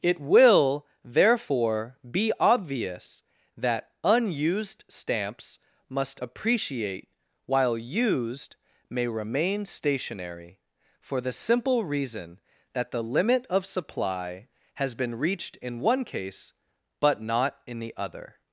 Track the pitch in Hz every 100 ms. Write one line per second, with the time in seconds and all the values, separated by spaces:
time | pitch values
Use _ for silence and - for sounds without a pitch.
0 | 175 175 143 208 262 185 139 143 _ _
1 | 120 127 202 240 - 131 117 110 117 -
2 | 120 120 220 - 180 240 170 135 95 90
3 | - - _ _ _ - 123 113 _ _
4 | 170 233 226 143 151 196 214 - - -
5 | - 113 101 120 - - _ _ _ 135
6 | 135 - 123 - 220 240 - 131 101 95
7 | _ _ _ _ - 135 127 117 117 180
8 | 240 147 113 - - - _ _ _ 123
9 | 120 110 107 131 180 202 202 - 151 139
10 | - 101 90 87 85 98 _ _ _ _
11 | - 131 123 - - 240 262 247 175 143
12 | 131 113 85 87 _ _ _ 127 123 120
13 | 113 139 208 254 254 190 180 185 156 -
14 | 98 92 90 92 117 _ _ - 139 120
15 | 123 117 156 190 - - 123 120 156 262
16 | 254 110 95 - - _ _ _ _ _
17 | 147 113 110 117 135 _ - 117 113 -
18 | 98 85 80 _ _